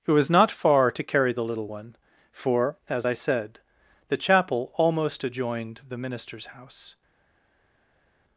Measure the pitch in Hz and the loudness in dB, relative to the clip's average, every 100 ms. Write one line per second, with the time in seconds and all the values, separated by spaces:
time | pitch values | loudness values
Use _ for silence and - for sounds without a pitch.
0 | - 147 135 175 214 - 160 139 127 - | 4 2 6 4 4 2 4 4 4 0
1 | 147 143 127 123 113 113 104 104 113 - | -2 0 2 0 -4 -6 -8 -12 -16 -20
2 | _ _ _ - 135 120 127 - _ 127 | _ _ _ -6 0 2 0 -4 _ -2
3 | 123 123 - 127 107 - _ _ _ _ | -2 -2 -2 -2 -4 -16 _ _ _ _
4 | _ 135 - 190 180 120 - - 165 160 | _ -4 2 2 2 -2 -2 2 2 2
5 | 156 - 131 123 120 117 113 113 135 123 | -2 -2 -6 -4 -6 -6 -8 -14 -12 -10
6 | 127 120 - 113 - 127 127 - - - | -8 -8 -10 -12 -16 -18 -18 -14 -14 -16
7 | _ _ _ _ _ _ _ _ _ _ | _ _ _ _ _ _ _ _ _ _
8 | _ _ _ | _ _ _